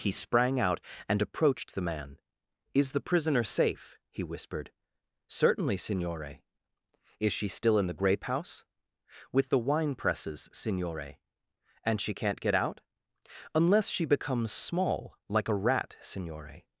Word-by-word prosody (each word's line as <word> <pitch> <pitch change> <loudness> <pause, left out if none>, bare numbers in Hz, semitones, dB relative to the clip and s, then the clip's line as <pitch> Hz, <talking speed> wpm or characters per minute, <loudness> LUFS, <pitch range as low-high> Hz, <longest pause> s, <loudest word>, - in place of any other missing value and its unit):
He 105 - +1
sprang 125 +6 +3
out 90 -6 +1 0.3
and 105 +1 +2
approached 135 +5 +1
the 90 -2 -2
man. 75 -4 -6 0.5
"Is 140 -1 +3
the 140 - -2
prisoner 155 -8 +3
safe?" 105 - +1
he - - -6
whispered. - - -7 0.6
"Certainly, 100 - +3
Signore." 85 -7 -3 0.8
"Is 105 -1 +2
she 105 - 0
still 110 +2 +3
in 100 - +3
the 90 - -5
grape 95 0 +2
house?" - - -3 0.7
"With 135 0 +2
the 135 - +4
wine 145 +4 +1
presses, 75 - -2
Signore." 90 -6 -2 0.7
"And 110 -2 +1
she 105 - 0
can't 100 -1 -2
get - - +2
out?" - - 0 0.7
"Unless 180 +7 +5
she 170 - +1
becomes 130 -6 +1
small, 180 - -2
like 110 0 +1
a 105 -3 +1
rat, - - +1
Signore." 75 -5 -7
105 Hz, 145 wpm, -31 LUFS, 90-135 Hz, 0.8 s, Unless